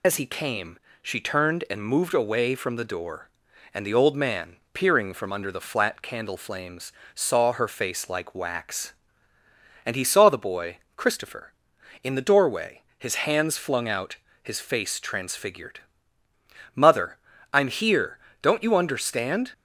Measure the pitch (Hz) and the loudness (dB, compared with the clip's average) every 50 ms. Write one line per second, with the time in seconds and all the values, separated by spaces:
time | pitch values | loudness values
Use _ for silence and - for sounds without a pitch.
0 | - 185 - - 135 - - - 170 139 117 101 90 85 90 - _ _ - _ | 4 2 2 2 -4 -6 -6 -6 -6 -6 -6 -6 -10 -12 -16 -20 _ _ -20 _
1 | _ - - 113 - - - 147 151 156 165 170 - - 98 104 101 110 127 156 | _ -8 -8 -6 -6 0 0 2 2 2 0 -2 -4 -6 -6 -6 -2 0 0 0
2 | 180 165 - 147 113 104 110 117 120 123 131 - - 131 120 117 117 107 107 85 | 2 2 0 0 2 2 0 0 2 0 -2 -2 -4 -6 -4 -4 -6 -6 -6 -8
3 | 85 85 78 71 - _ _ _ _ _ _ - - - - 101 104 101 107 120 | -6 -8 -10 -12 -16 _ _ _ _ _ _ -20 -20 -12 -10 -8 -4 2 4 6
4 | 135 151 143 143 143 127 107 90 82 82 87 _ _ _ _ - 180 190 165 123 | 6 6 4 2 -2 -2 -2 -4 -6 -10 -16 _ _ _ _ 0 2 2 2 2
5 | 104 95 92 - 110 98 98 101 98 98 90 92 - - - 110 104 107 - - | 0 -2 -8 -8 -6 -6 -6 -6 -6 -6 -8 -8 -10 -2 2 2 2 2 0 -6
6 | - - 123 117 110 101 95 - - - 101 92 90 90 87 87 - - _ - | -12 -10 -8 -8 -8 -8 -10 -10 -10 -10 -10 -10 -10 -12 -14 -14 -16 -18 _ -20
7 | - - _ - - - 131 120 120 120 120 - 120 107 - - 107 92 87 - | -20 -18 _ -6 -2 2 4 4 4 4 2 0 -2 -4 -2 -4 -4 -4 -4 -6
8 | - - 90 90 87 - _ 95 87 87 85 85 - - - - - - - _ | -6 -4 -6 -6 -6 -8 _ -8 -8 -6 -6 -8 -8 -8 -8 -8 -8 -10 -14 _
9 | _ _ _ _ _ _ _ _ _ _ _ _ _ - - - _ 123 120 135 | _ _ _ _ _ _ _ _ _ _ _ _ _ -20 -20 -8 _ -6 -4 -2
10 | 131 - - 196 214 202 139 117 - 101 90 87 85 85 87 _ _ _ _ - | 0 4 8 8 8 8 8 4 -2 -4 -4 -4 -6 -8 -10 _ _ _ _ -2
11 | - 247 - - - - - - - - _ _ _ _ _ _ - - - - | 0 0 0 0 -8 -12 -12 -16 -18 -18 _ _ _ _ _ _ -20 -20 -20 -10
12 | - 127 135 131 131 - 196 202 190 143 107 85 80 - - - _ _ _ _ | -6 -4 -4 -2 4 6 6 6 6 4 0 -4 -8 -10 -14 -20 _ _ _ _
13 | - 120 - - - 156 151 151 156 160 147 - - - 135 123 120 113 104 95 | -6 -6 -4 -4 -2 0 0 0 0 0 -4 -6 -2 0 0 0 0 0 -2 -4
14 | 95 - - - _ _ _ _ _ - 107 - - - 123 117 98 - - - | -4 -8 -12 -18 _ _ _ _ _ -10 -10 -10 -4 -2 -2 -2 -2 -4 -6 -8
15 | - - - 98 92 90 - - - 101 87 87 82 - - - - _ _ _ | -6 -6 -6 -6 -6 -6 -10 -8 -8 -10 -10 -10 -16 -16 -18 -20 -20 _ _ _
16 | _ _ _ _ _ _ _ _ _ _ _ - - - _ 127 143 160 156 110 | _ _ _ _ _ _ _ _ _ _ _ -20 -20 -12 _ 8 8 8 8 6
17 | 87 - - _ _ _ - - - _ - 143 139 127 - - 220 226 202 139 | -2 -6 -8 _ _ _ -20 -20 -10 _ 2 2 2 2 -2 -2 0 2 2 2
18 | 95 - - _ _ - _ _ - 143 214 220 202 233 220 180 175 160 135 113 | 0 -2 -8 _ _ -20 _ _ 2 2 2 2 2 2 4 4 2 0 -2 -4
19 | - - - 123 117 131 165 226 254 - - _ | -6 -4 -2 -2 -2 0 -2 -2 -4 -6 -8 _